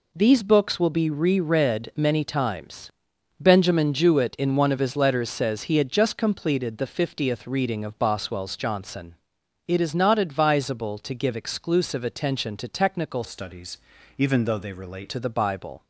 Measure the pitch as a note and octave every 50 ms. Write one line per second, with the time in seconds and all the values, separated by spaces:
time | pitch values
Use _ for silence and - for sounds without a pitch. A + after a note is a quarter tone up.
0 | _ _ _ E3 G3+ A#3+ C#4 A#3 G3+ G3 G#3+ G#3 G#3 - - - F3 E3+ C#3+ E3
1 | D#3+ D#3 D3 C#3+ E3 F3+ G3 G3 E3 D3+ E3 D#3+ D3 B2+ A2 A2 A2+ - _ -
2 | D3+ D3+ D#3 D#3 C#3+ - - D3 C3 A2+ F#2+ E2 C2 - - - - - _ _
3 | _ _ _ _ _ _ _ _ C#3+ F#3 F#3 F#3+ F3 F3+ E3+ E3 D3+ D3 C#3 C3
4 | E3 F3 D#3+ C#3+ B2 A2+ - - C#3 C3+ C3+ C#3 C#3+ C#3 C#3 C3 C3+ B2 - C#3+
5 | C#3 C3+ B2+ B2 A#2+ A2+ - - B2+ A2+ A2 G#2+ - - D#3+ D3+ C#3+ B2+ - G#3
6 | A3 A3 - - A3+ G#3+ G3 - - D#3+ C#3+ C3 B2 A#2 A2 - C3+ - - -
7 | F3 E3 - - D3+ B2+ A#2+ - - B2 C3 C3+ B2+ A#2 A2+ G#2+ G#2+ G#2+ G#2+ _
8 | A#2+ A2 G#2+ G#2 - - A#2 G2 F#2+ F#2+ - - - A#2 G#2+ G2 F#2+ - - G2+
9 | E2+ E2+ E2+ _ _ _ _ _ _ _ _ _ _ - F3 E3+ E3+ D#3 C#3 F3
10 | F#3 G3+ A3+ G#3+ G3 D#3+ C#3 D#3+ D#3 D3+ D3+ D3 C3 - C3 A2+ A#2 G#2+ G#2 G#2
11 | - - C3+ A#2+ - C3 A2 A2+ - - - - - E3+ E3+ F3+ F3 - - B2+
12 | A#2+ A#2 _ - - C#3 C3+ B2+ - A2+ G#2 G2 - A2 - - F#3+ F#3+ _ F3+
13 | D#3+ - - B2+ A2 - - - G2 F2+ F#2 F2+ F2+ - - _ _ _ - -
14 | - - _ - C#3 C3+ C3+ B2 A2+ A2+ A2 G#2 F2 G2+ F#2+ F2+ F#2+ F2+ F#2 F#2+
15 | G2 - - B2+ A#2 B2 A2+ A#2 G#2+ G2+ G2 F#2 - D#2+ C2+ - _